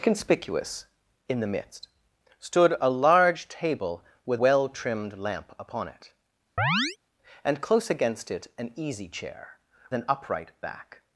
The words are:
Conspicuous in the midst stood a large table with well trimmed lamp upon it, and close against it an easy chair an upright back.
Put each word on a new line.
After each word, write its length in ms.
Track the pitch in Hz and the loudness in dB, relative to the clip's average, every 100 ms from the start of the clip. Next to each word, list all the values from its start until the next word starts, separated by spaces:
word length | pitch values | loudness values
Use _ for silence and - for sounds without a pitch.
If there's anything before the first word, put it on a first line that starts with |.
Conspicuous 840 | 233 208 - 170 - 80 - - - _ _ _ - | 2 0 2 0 2 -4 -4 -12 -14 _ _ _ -4
in 120 | 127 | -2
the 120 | 104 | -2
midst 340 | 98 - - - _ _ _ _ _ | -4 -6 -18 -20 _ _ _ _ _
stood 360 | - 180 170 165 | 0 6 6 6
a 80 | 131 | 2
large 580 | 127 143 180 180 165 - | 4 6 8 6 2 -10
table 560 | - 165 139 87 87 _ _ | -4 -4 -2 -4 -6 _ _
with 160 | - 120 | -4 2
well 340 | 127 139 135 | 4 4 2
trimmed 480 | - 131 110 104 101 | -4 -4 -4 -6 -6
lamp 360 | 101 87 - - | -6 -6 -10 -18
upon 280 | - 117 90 | -10 -8 -8
it, 240 | - - _ _ _ _ - - 190 294 392 _ _ _ - | -12 -20 _ _ _ _ -2 0 0 -2 -8 _ _ _ -6
and 200 | - 143 | -4 -4
close 260 | - 226 220 | 2 2 2
against 400 | 151 123 110 - | 0 0 -2 -6
it 200 | 90 - - | -8 -8 -10
an 120 | 120 | -10
easy 340 | 160 151 107 87 | -8 -8 -8 -10
chair 480 | - - - - - _ _ - | -10 -12 -12 -18 -20 _ _ -6
an 120 | 120 - | -6 -2
upright 440 | 135 - 85 82 _ | -4 -2 -6 -6 _
back. 400 | 73 - - - _ | -10 -10 -16 -20 _